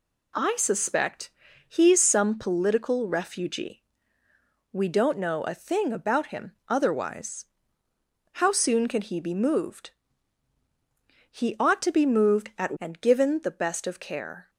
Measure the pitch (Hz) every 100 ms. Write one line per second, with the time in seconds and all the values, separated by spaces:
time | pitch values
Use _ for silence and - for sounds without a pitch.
0 | _ _ _ - 320 480 - 233 - 156
1 | 139 - - _ - - _ - 339 359
2 | - 208 208 220 208 175 190 226 226 247
3 | 214 175 180 - 175 - - - _ _
4 | _ _ _ _ _ _ _ 190 196 180
5 | 262 - 180 160 - - - 370 370 220
6 | 208 262 302 - - _ - 254 254 139
7 | 87 - - - - _ _ _ _ _
8 | _ _ _ - 359 392 - 233 233 233
9 | 196 175 170 180 254 277 - - - _
10 | _ _ _ _ _ _ _ _ _ _
11 | _ _ _ - 240 - 277 392 359 311
12 | 285 226 214 208 214 - 185 - 170 165
13 | 233 247 277 311 285 - 170 175 180 180
14 | - 151 82 175 -